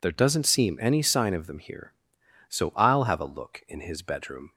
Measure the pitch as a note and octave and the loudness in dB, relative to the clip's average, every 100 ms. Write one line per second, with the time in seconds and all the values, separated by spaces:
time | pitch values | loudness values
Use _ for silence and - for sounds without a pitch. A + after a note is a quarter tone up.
0 | F2+ - C3 D#3 C#3+ - A2 D2+ A2+ D3+ | -4 2 2 4 2 2 2 2 0 2
1 | D3 C3+ G#2+ F2+ D#2+ D2+ - - - _ | 2 2 0 -2 -6 -14 -14 -16 -16 _
2 | _ _ _ _ _ - D#2 - A2+ C#3 | _ _ _ _ _ -4 -2 4 6 6
3 | A#2 D#2+ C#2+ C#2 - - _ D#2 F2 D#2+ | 2 0 -2 -8 -14 -16 _ -12 -10 -10
4 | F2+ C#2 - C2 D2+ | -8 -8 -8 -14 -14